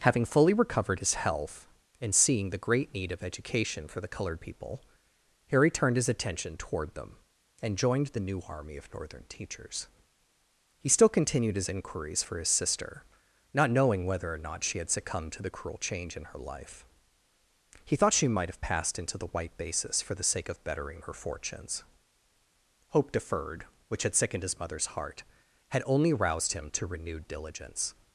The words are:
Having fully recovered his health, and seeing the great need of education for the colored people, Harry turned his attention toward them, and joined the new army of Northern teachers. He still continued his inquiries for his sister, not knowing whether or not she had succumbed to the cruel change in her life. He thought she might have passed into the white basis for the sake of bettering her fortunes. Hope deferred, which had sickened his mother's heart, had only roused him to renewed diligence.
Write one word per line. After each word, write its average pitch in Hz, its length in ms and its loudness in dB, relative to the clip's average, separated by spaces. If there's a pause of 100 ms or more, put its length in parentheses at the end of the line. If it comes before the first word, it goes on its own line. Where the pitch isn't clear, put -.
Having 120 240 6
fully 156 280 8
recovered 120 440 2
his - 160 0
health, - 540 -2 (340)
and 107 140 0
seeing 101 340 6
the 95 80 -4
great 123 340 0
need 92 200 -4
of 87 100 -4
education - 680 -2
for - 140 -6
the 104 60 -8
colored 85 340 -4
people, - 420 -10 (680)
Harry 151 220 6
turned 127 280 4
his 123 100 4
attention 90 480 -2
toward - 380 -4
them, 57 240 -12 (440)
and 107 140 -2
joined 131 320 2
the 101 180 -4
new 95 220 -2
army 76 300 -10
of - 160 -14
Northern 76 340 -10
teachers. - 600 -12 (920)
He - 80 -6
still 220 220 10
continued 120 460 4
his 95 120 0
inquiries 87 560 -4
for - 140 -6
his 80 100 -2
sister, - 560 -2 (480)
not 139 180 4
knowing 117 360 4
whether 92 260 -2
or 80 60 -4
not 80 260 -8
she - 140 -4
had 85 120 -4
succumbed - 440 -4
to - 80 -12
the 98 80 -4
cruel - 260 -8
change 87 400 -6
in 78 160 -10
her 73 80 -12
life. 69 460 -12 (960)
He - 140 0
thought 208 160 4
she 147 140 4
might 92 200 2
have - 140 -10
passed - 400 -2
into 87 180 -8
the 90 80 -6
white 85 320 -6
basis - 460 -4
for - 100 -6
the 92 80 -4
sake - 260 0
of - 160 -8
bettering 78 440 -6
her - 60 -10
fortunes. - 680 -8 (1080)
Hope - 220 2
deferred, 80 540 -4 (220)
which - 160 -4
had 107 100 0
sickened 101 300 0
his - 160 -4
mother's 80 280 -4
heart, - 360 -8 (460)
had 127 160 0
only 147 260 4
roused 87 400 2
him 76 200 -6
to - 140 -4
renewed 82 440 -8
diligence. - 680 -8 (200)